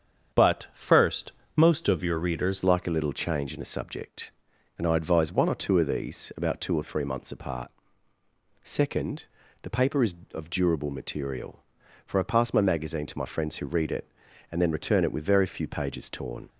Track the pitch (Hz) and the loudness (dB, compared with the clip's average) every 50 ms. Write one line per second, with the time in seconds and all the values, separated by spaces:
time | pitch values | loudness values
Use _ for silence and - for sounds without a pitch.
0 | _ _ _ _ _ _ _ - 107 90 87 - - - _ - - - 170 147 | _ _ _ _ _ _ _ 4 4 4 4 0 -8 -20 _ -20 2 4 6 6
1 | 104 82 - - - - _ _ _ _ _ - 160 170 160 - - - 95 76 | 6 4 2 -4 -8 -10 _ _ _ _ _ 4 4 6 4 4 2 0 0 2
2 | 90 85 85 82 85 87 82 78 90 92 98 - - 95 87 87 - 87 82 80 | 0 -2 -2 0 0 -2 0 0 0 -2 0 2 4 4 4 4 2 -4 -4 -2
3 | 71 73 73 - - - 80 73 71 71 - 71 71 - - 71 - - - - | -2 -4 -4 -4 -4 -2 -2 -2 -2 -4 -6 -8 -6 -4 -4 -4 -6 -8 -10 -10
4 | - _ _ - - - _ _ _ _ _ _ _ _ _ - 87 85 82 82 | -10 _ _ -14 -14 -14 _ _ _ _ _ _ _ _ _ -2 2 2 2 2
5 | 80 80 87 85 80 80 90 120 151 180 143 - - - 95 87 80 69 65 60 | 2 2 2 4 4 2 2 0 0 0 0 0 2 2 4 2 4 2 0 -4
6 | 55 65 76 - - - - - 82 80 - - - - 87 78 73 - - 78 | -4 -4 -4 -6 -6 -6 -4 -2 -2 -2 0 -2 -2 0 0 -2 -2 -4 -6 -4
7 | 71 69 67 64 - - 73 - - 71 64 62 62 - _ _ _ _ _ _ | -4 -2 -4 -6 -6 -10 -10 -8 -8 -8 -8 -8 -8 -12 _ _ _ _ _ _
8 | _ _ _ _ _ _ _ _ _ _ _ _ _ - - - 143 - - - | _ _ _ _ _ _ _ _ _ _ _ _ _ 0 2 2 2 2 0 -4
9 | 69 85 139 156 - _ _ _ _ _ _ _ - - - - 127 135 - 143 | -2 -2 -6 -8 -12 _ _ _ _ _ _ _ -12 -6 0 0 0 2 2 2
10 | 123 101 85 87 87 _ - - 78 78 - 92 90 87 82 73 71 71 69 67 | 2 2 0 -6 -16 _ -10 -10 -8 -4 -2 2 2 2 2 0 -2 -6 -6 -4
11 | 64 - - 76 69 69 67 62 55 50 - _ _ _ _ _ _ _ - - | -6 -6 -4 -4 -4 -4 -4 -6 -8 -10 -14 _ _ _ _ _ _ _ -20 -20
12 | _ _ - 95 92 - - 117 117 - - 110 101 95 85 78 76 78 80 76 | _ _ -2 -2 0 2 2 2 2 4 2 2 4 4 2 0 -2 -4 -4 -4
13 | 73 71 - 73 69 - - - 78 78 - - 73 67 76 85 80 69 73 - | -4 -4 -4 -6 -8 -4 -4 -4 -2 -2 -2 -4 -4 -2 -2 -2 -2 -2 -4 -6
14 | - _ _ _ _ _ - - - _ 82 85 90 82 78 78 - - 107 95 | -8 _ _ _ _ _ -20 -20 -18 _ 0 0 2 2 2 -2 0 2 2 2
15 | 87 73 53 76 76 95 101 98 95 92 - - 80 71 - 80 71 69 65 65 | 2 0 -2 -4 0 2 2 2 2 0 -2 -6 -6 -6 -4 -4 -4 -4 -6 -6
16 | - - - - 69 62 60 57 52 - _ | -8 -8 -6 -8 -8 -8 -8 -10 -12 -16 _